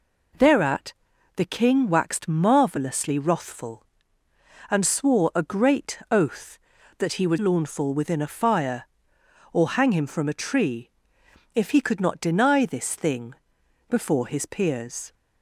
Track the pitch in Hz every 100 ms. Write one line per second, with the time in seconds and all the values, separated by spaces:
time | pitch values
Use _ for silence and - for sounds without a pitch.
0 | _ _ _ - 277 269 143 139 - _
1 | _ _ _ - 175 - 240 262 240 165
2 | - - - 160 196 277 240 147 131 -
3 | - 143 143 165 - - 120 110 _ _
4 | _ _ _ _ _ - - 202 190 -
5 | 277 240 165 175 160 196 254 285 - -
6 | - 220 147 - - - _ _ _ _
7 | 185 - 185 165 202 180 151 - 139 139
8 | 151 160 147 - 233 202 135 123 - _
9 | _ _ _ _ _ - 165 - 269 175
10 | 143 - 147 151 - 277 170 117 - _
11 | _ _ _ _ _ - 202 294 - 196
12 | 180 - 170 175 262 285 247 123 - -
13 | 165 127 117 - _ _ _ _ _ 240
14 | - 143 117 147 - - 180 123 120 -
15 | - _ _ _